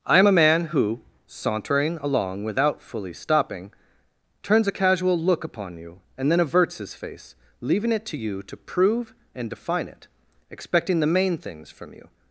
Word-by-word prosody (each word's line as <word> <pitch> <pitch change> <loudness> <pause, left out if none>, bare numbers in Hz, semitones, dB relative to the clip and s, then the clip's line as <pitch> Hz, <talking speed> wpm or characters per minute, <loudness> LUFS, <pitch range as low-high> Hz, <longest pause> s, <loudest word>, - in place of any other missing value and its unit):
I - - +6
am 195 +2 +8
a 205 - +7
man 165 -2 +6
who, 120 -8 -1 0.3
sauntering 140 +9 -1
along 105 -8 -2
without 135 +7 0
fully 100 -7 -8
stopping, 105 - -1 0.7
turns 215 +1 +3
a - - +2
casual 185 -2 +2
look 170 0 +1
upon 100 - -9
you 85 +2 -15 0.2
and 135 +2 0
then 170 +1 +4
averts 175 +2 +2
his 105 -3 -9
face, - - -13 0.3
Leaving 205 - 0
it 220 -1 -1
to 165 - -6
you 105 -6 -5
to 95 - -13
prove 220 +6 0 0.2
and 120 -3 -6
define 115 - -4
it, - - -21 0.4
Expecting 175 -1 0
the 150 - +2
main 180 0 +2
things 80 -1 -13
from - - -15
you. - - -20
155 Hz, 175 wpm, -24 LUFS, 110-185 Hz, 0.7 s, am